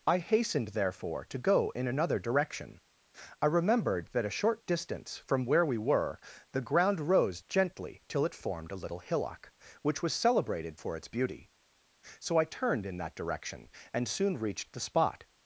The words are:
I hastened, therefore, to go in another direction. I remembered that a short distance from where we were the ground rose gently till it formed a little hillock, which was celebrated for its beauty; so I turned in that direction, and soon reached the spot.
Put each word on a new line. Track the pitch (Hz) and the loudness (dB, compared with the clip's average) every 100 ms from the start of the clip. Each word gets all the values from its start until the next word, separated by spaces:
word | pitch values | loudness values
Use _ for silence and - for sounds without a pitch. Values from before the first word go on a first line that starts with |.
| - | 2
I | 180 | 0
hastened, | - 220 233 143 110 | 2 2 2 -2 0
therefore, | 104 98 - 90 73 | 0 0 0 -6 -6
to | - 127 | -6 -2
go | 151 190 95 | 2 4 2
in | - | -2
another | 127 131 160 113 | -2 0 0 0
direction. | 113 135 143 - 55 55 _ _ _ - - - | 2 2 0 -6 -12 -14 _ _ _ -20 -20 0
I | |
remembered | 151 170 180 233 131 92 - | 2 4 4 2 2 0 0
that | 123 | 0
a | 104 | 0
short | - 214 226 | 0 0 0
distance | - 170 - 95 - - - | -2 -2 -2 -6 -6 -14 0
from | 131 | 0
where | 123 156 | 4 2
we | 165 117 | 4 0
were | 113 127 78 - - - _ | 2 2 2 -4 -14 -20 _
the | 131 | -6
ground | 117 151 190 190 | 0 2 4 2
rose | 151 185 113 87 | 4 4 4 -2
gently | - 190 185 - 82 - _ | -2 0 0 -2 -10 -10 _
till | 143 | 0
it | 165 | 0
formed | - 107 82 80 | -2 -6 -4 -6
a | 95 | -8
little | 85 87 | -6 -8
hillock, | - 165 78 - - _ - - | -4 -2 -2 -8 -18 _ -20 -4
which | 147 151 | -2 0
was | 165 | -2
celebrated | - 233 247 110 87 80 78 | 2 2 2 0 -2 -4 -6
for | 101 82 | -6 -6
its | - | -6
beauty; | 117 127 - - _ _ _ _ _ - - | -2 -2 -4 -14 _ _ _ _ _ -20 -14
so | - 165 | 0 0
I | |
turned | 160 - 254 135 95 | 0 -2 -2 0 -2
in | 90 | -6
that | 82 | -6
direction, | - 82 78 - 64 55 - - | -6 -4 -4 -6 -12 -16 -20 -8
and | 120 123 | -4 -4
soon | - 196 143 | -2 -2 0
reached | 107 95 - | -2 -4 -10
the | - | -10
spot. | - 165 143 - - _ | -2 2 2 -2 -20 _